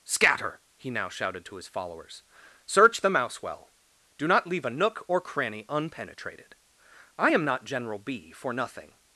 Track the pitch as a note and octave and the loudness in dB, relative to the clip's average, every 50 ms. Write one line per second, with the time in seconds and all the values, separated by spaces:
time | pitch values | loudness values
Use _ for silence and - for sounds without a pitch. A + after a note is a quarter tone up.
0 | _ - - - G#3+ E3 C3 A#2 A#2+ F2+ - - _ _ _ _ - C3 A#2+ A2 | _ -2 2 6 6 6 6 2 -2 -8 -8 -10 _ _ _ _ -10 -6 -4 -4
1 | G2 F2+ - - G#2+ F#2+ F#2 F2+ E2+ - G2+ F#2 E2+ - - G#2 F#2 F2 E2+ E2 | -4 -4 -4 -4 -4 -4 -4 -6 -12 -12 -14 -14 -14 -10 -8 -8 -8 -8 -10 -14
2 | D#2 - - - _ _ _ - - - - _ _ - - G3 G#3+ A3+ - - | -14 -16 -20 -20 _ _ _ -20 -20 -20 -20 _ _ 0 6 8 8 8 6 4
3 | - G3 F#3 C#3+ B2 A2 - - - B2+ D#2 - - _ _ _ _ _ _ _ | 0 2 4 4 2 0 -4 -8 -6 -8 -8 -8 -14 _ _ _ _ _ _ _
4 | _ _ _ - C#3 D#3+ F#3+ A#3 - F3 F#3 F3 C3+ A#2+ A#2 D3 F#3+ A3+ A3 - | _ _ _ -4 2 4 4 4 4 0 -6 -4 -4 -4 0 0 0 0 0 -4
5 | - - F3+ F3+ - - - C#3+ C3 A2+ G#2+ G#2+ G#2+ - C#3+ D3+ D#3 D#3+ - - | -4 0 0 0 0 -2 -4 -4 -2 -2 -4 -8 -8 -4 -2 -2 -2 -4 -6 -10
6 | G#2+ F2 - - - - F2 - - _ - _ _ _ _ _ _ - - - | -12 -12 -12 -12 -12 -12 -12 -14 -20 _ -20 _ _ _ _ _ _ -20 -20 -20
7 | - _ _ - F3+ D4+ D#4+ G#3+ D#3 C#3+ B2+ C3+ - - C#3 B2+ A#2+ A2+ G#2+ G2+ | -20 _ _ 0 2 4 4 4 4 2 0 0 -2 -6 -6 -4 -4 -4 -6 -6
8 | G2+ C#3 C3+ G#2+ - B2 B2+ - - C3+ A#2+ B2+ B2+ - - E2 D#2 D2+ _ _ | -6 -8 -8 -8 -8 -16 -20 -8 -6 -4 -2 -2 -4 -4 -6 -16 -16 -16 _ _
9 | _ _ _ | _ _ _